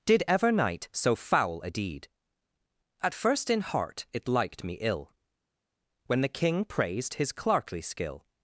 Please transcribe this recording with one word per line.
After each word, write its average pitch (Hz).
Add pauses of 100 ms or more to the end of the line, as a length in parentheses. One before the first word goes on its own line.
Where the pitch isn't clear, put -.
Did 220
ever 190
knight 113
so -
foul 98
a 90
deed! 85 (920)
At 185
first 262
in 220
heart -
it -
liked 120
me 87
ill, 90 (960)
When 123
the 135
King 170
praised 107
his -
clerkly 143
skill. 71 (180)